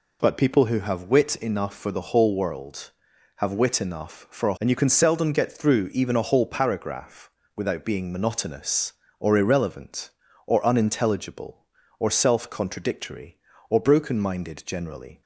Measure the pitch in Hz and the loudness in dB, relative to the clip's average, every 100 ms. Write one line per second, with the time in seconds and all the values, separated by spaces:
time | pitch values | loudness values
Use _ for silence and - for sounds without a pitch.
0 | _ _ 113 - 131 143 117 113 98 92 | _ _ 0 2 2 4 4 0 -2 -4
1 | 90 135 143 - 113 104 101 - 104 92 | 4 4 4 -4 -4 -2 -4 -4 -6 -4
2 | - 120 110 98 92 71 69 - - _ | 0 2 4 2 -2 -4 -10 -16 -18 _
3 | _ _ _ _ 98 98 123 - 95 82 | _ _ _ _ -4 0 0 0 -4 -6
4 | 80 - - - 110 92 113 123 139 - | -10 -16 -20 -4 -2 0 0 2 2 2
5 | 165 160 160 143 135 - 151 123 92 123 | 2 2 0 0 -2 0 2 2 2 -2
6 | 123 120 107 131 117 - 131 95 78 65 | 0 0 2 2 2 0 -2 -2 -6 -10
7 | 65 - - _ _ - 98 87 - 98 | -12 -20 -20 _ _ -6 -4 -4 -4 -4
8 | 90 90 113 107 90 69 - - - _ | -4 -2 -2 -2 -8 -10 -6 -4 -6 _
9 | _ _ 107 104 101 139 101 76 67 - | _ _ 4 4 6 2 2 -6 -14 -16
10 | - _ _ _ - 113 117 123 107 - | -16 _ _ _ 0 2 4 2 2 2
11 | 113 98 - - - - _ _ _ _ | 0 0 -6 -12 -14 -16 _ _ _ _
12 | 110 - 131 117 - - 95 - 123 - | -2 2 2 2 -2 -6 -6 -4 -6 -6
13 | - 64 71 _ _ - _ 113 131 151 | -10 -14 -16 _ _ -20 _ 2 4 4
14 | 147 117 98 90 85 76 - 90 85 69 | 2 -2 -2 -4 -8 -12 -8 -8 -8 -10
15 | 65 78 | -16 -20